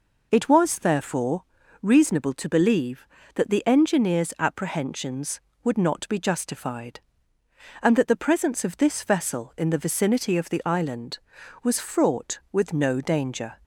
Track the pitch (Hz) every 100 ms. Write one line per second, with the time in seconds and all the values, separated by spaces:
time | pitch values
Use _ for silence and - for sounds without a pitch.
0 | _ _ _ 226 - 302 339 - 185 147
1 | - 135 123 175 _ _ _ _ 196 269
2 | 302 165 139 131 151 160 190 208 123 127
3 | _ _ - - - 202 - 269 311 302
4 | 202 170 170 - 160 - 185 170 135 -
5 | 139 131 143 - _ _ 233 220 175 -
6 | - 208 202 170 - 139 135 120 120 -
7 | _ _ _ _ _ _ - - 240 240
8 | 254 226 - 339 320 240 190 - 294 -
9 | - 190 - 127 113 - 160 160 165 -
10 | 202 247 - 175 165 170 170 175 156 120
11 | 120 - _ - - - 240 240 - -
12 | 240 - - - _ 190 196 151 139 131
13 | - 160 131 123 113 -